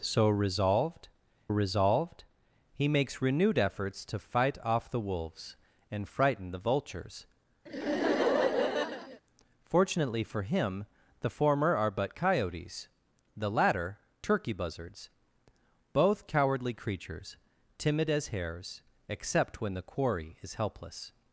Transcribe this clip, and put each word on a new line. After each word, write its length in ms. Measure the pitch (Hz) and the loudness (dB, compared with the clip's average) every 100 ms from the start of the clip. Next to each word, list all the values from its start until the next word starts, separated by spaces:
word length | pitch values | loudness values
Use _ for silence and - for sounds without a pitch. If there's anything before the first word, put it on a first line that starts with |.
So 260 | - - 107 | 0 4 4
resolved 800 | 104 101 92 95 104 156 - - _ _ _ - | 4 2 4 4 4 2 -6 -20 _ _ _ -2
resolved, 800 | 104 101 101 98 120 170 - - _ _ _ _ | 2 2 4 6 4 2 -8 -20 _ _ _ _
he 160 | - 143 | -2 2
makes 320 | 147 135 - | 4 2 0
renewed 360 | 131 143 202 151 | 2 4 4 4
efforts 480 | 98 - 98 - - | 2 0 -6 -6 -8
to 120 | 107 | -8
fight 400 | - 120 131 - | -2 0 0 0
off 260 | 117 117 - | 0 0 0
the 80 | 123 | -4
wolves, 560 | 101 90 82 - - - _ _ _ | -2 -2 -4 -10 -18 -20 _ _ _
and 200 | 104 98 | -8 -6
frighten 420 | - 139 104 92 | 0 0 0 -8
the 80 | 92 | -4
vultures. 680 | 107 139 - 90 110 - - _ _ _ - - - 294 - - - 571 - 480 - - - - - - _ _ _ _ | 0 0 -2 -12 -12 -16 -20 _ _ _ -14 -8 -4 0 2 2 2 4 2 2 0 0 -4 -8 -14 -18 _ _ _ _
Fortunately 580 | _ 170 190 175 139 113 | _ 2 2 0 0 0
for 200 | 107 110 | -2 -4
him 420 | 98 185 113 95 104 _ _ _ | -2 0 0 -2 -10 _ _ _
the 100 | 123 | -6
former 460 | - 151 143 156 | 0 2 4 2
are 160 | 139 107 | 2 0
but 240 | 101 98 | 0 -4
coyotes, 720 | - 180 170 92 85 90 - - _ _ _ _ | -2 0 2 0 -4 -12 -14 -16 _ _ _ _
the 160 | - 104 | -6 -2
latter 480 | 113 190 104 87 101 _ _ | 2 2 2 -4 -8 _ _
turkey 320 | - 208 - | 0 0 0
buzzards 560 | 92 87 - 85 98 - _ _ _ _ _ _ _ _ | -4 -4 -6 -14 -14 -20 _ _ _ _ _ _ _ _
both 360 | 139 180 208 - | 2 2 2 -2
cowardly 460 | 156 139 135 123 | 2 2 0 -2
creatures, 600 | 117 - 95 - 85 104 - _ _ _ - | -4 -6 -6 -8 -12 -12 -18 _ _ _ -2
timid 300 | 151 151 156 | 0 0 0
as 180 | 147 - | 0 -2
hares, 560 | 104 85 85 98 - _ _ - | -4 -4 -6 -12 -16 _ _ -10
except 500 | 104 - 170 139 - | -8 0 0 0 -4
when 140 | 107 | -4
the 80 | 92 | -4
quarry 560 | - - 135 92 80 - | -6 -2 0 0 -6 -14
is 120 | - | -14
helpless. 580 | - 104 - - - - _ _ | -4 -4 -4 -14 -14 -16 _ _